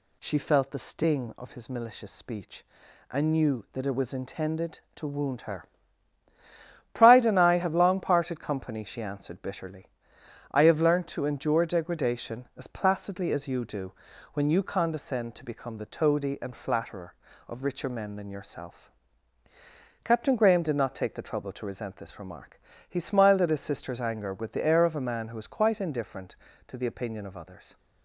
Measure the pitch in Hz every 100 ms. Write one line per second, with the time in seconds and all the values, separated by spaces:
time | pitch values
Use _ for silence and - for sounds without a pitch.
0 | _ _ - 147 - 147 131 139 - -
1 | 170 147 117 - 123 - 113 123 117 -
2 | 101 - - 110 - - _ - - -
3 | _ 139 156 160 151 127 - 131 135 127
4 | 127 135 127 - 156 160 165 - _ -
5 | 147 143 143 127 - 92 - _ _ _
6 | _ _ _ _ - - - - _ -
7 | 226 254 226 190 175 175 170 160 180 190
8 | - 175 165 160 - 139 - 110 107 -
9 | 104 101 - 90 98 - 92 95 - _
10 | _ - - - - - 160 156 165 180
11 | 175 - 147 143 151 156 170 175 160 165
12 | 127 120 - 113 - - - - 190 190
13 | - 185 170 135 135 127 113 104 95 _
14 | - - - - 147 175 190 196 170 156
15 | - 127 117 - 127 113 120 110 104 -
16 | 151 147 139 139 127 127 - 117 113 101
17 | 87 _ - - - 123 135 - 135 120
18 | 104 104 101 98 - - 87 - - _
19 | _ _ _ _ _ - - - - _
20 | - 233 - 240 202 175 160 143 131 -
21 | 123 - - 110 95 - 104 95 101 -
22 | - - 95 82 - - _ - _ 180
23 | - 196 196 196 170 151 - 139 - 120
24 | 117 113 101 98 110 131 151 165 170 151
25 | 127 117 113 117 - - 220 220 185 127
26 | 110 98 92 - - - - 120 123 -
27 | 120 110 101 92 80 90 - - _ _